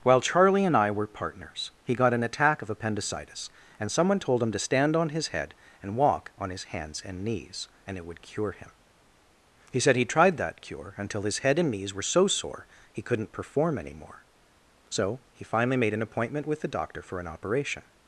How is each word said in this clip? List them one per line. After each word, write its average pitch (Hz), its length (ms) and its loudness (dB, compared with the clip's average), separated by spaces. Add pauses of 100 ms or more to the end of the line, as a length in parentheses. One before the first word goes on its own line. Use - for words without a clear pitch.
While 127 180 8
Charlie 190 440 6
and 170 140 4
I 104 140 6
were 104 160 -2
partners, - 640 -10 (120)
he 131 100 -2
got 123 200 4
an 120 100 0
attack 147 380 2
of 104 80 -10
appendicitis 104 800 -6 (320)
and 104 100 -4
someone 190 280 4
told 123 220 2
him 113 120 2
to 101 60 -2
stand 143 360 2
on 165 140 2
his 151 200 -4
head 73 240 -6 (300)
and 98 140 -4
walk 123 400 2
on 98 140 -6
his 92 140 -10
hands 76 400 -10
and 95 200 -8
knees 95 420 -6 (180)
and 95 120 -10
it 87 80 -12
would 85 160 -14
cure 104 320 -6
him. - 180 -18 (1000)
He 127 80 0
said 127 160 4
he 127 80 2
tried 170 320 4
that 87 240 -6
cure 80 340 -12
until 101 280 -6
his 101 160 -2
head 139 200 2
and 175 100 2
knees 98 240 -4
were 98 80 -6
so 185 260 4
sore - 380 -4 (280)
he 113 80 -8
couldn't 110 320 -4
perform 147 440 -2
anymore. 76 480 -14 (640)
So 107 300 -2 (140)
he - 100 -18
finally 120 340 0
made 110 160 2
an 107 80 -2
appointment 120 460 -4
with 151 140 -4
the 156 80 -6
doctor 80 320 -6
for 92 180 -8
an 87 80 -8
operation. 104 560 -4 (240)